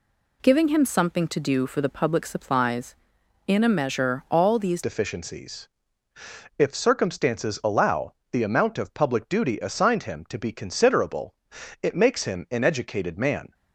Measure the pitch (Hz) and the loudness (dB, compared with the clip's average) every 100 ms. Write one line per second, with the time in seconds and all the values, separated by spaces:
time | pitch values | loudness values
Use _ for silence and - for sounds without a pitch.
0 | _ _ _ _ 262 269 320 311 269 - | _ _ _ _ 4 6 4 2 2 2
1 | 175 175 165 170 139 131 131 - 139 - | 0 0 -2 -2 0 0 0 -2 -2 0
2 | 156 160 - - - 131 123 120 127 _ | 0 0 -2 -10 -2 0 0 -2 -8 _
3 | _ _ _ _ - 202 233 185 135 - | _ _ _ _ -2 2 2 2 -2 0
4 | 131 127 _ 165 190 233 196 175 156 - | -2 -2 _ 4 4 2 0 -2 -4 -2
5 | - 92 - 76 64 - - _ _ _ | -4 -4 -10 -14 -14 -16 -18 _ _ _
6 | _ - - - - - 139 - 233 254 | _ -20 -20 -20 -18 0 0 2 2 2
7 | 196 - 143 110 113 101 107 107 190 80 | 0 2 0 0 -4 -2 0 2 2 0
8 | 64 _ _ 127 104 123 220 226 101 - | -4 _ _ -2 2 2 0 -2 -6 -2
9 | 143 117 - 202 185 104 98 - 202 226 | 0 0 0 -2 0 -2 -6 0 2 2
10 | - 78 82 113 117 - 95 - 240 202 | -4 -10 -10 -6 -6 -6 -10 2 4 4
11 | 87 73 - _ _ - - - 175 165 | 0 -4 -8 _ _ -18 -18 -4 -4 2
12 | 240 - - 92 - 120 139 135 - 110 | 2 2 -6 -6 -4 0 0 0 -6 -4
13 | 87 82 135 101 - _ _ | -4 -2 -2 -2 -8 _ _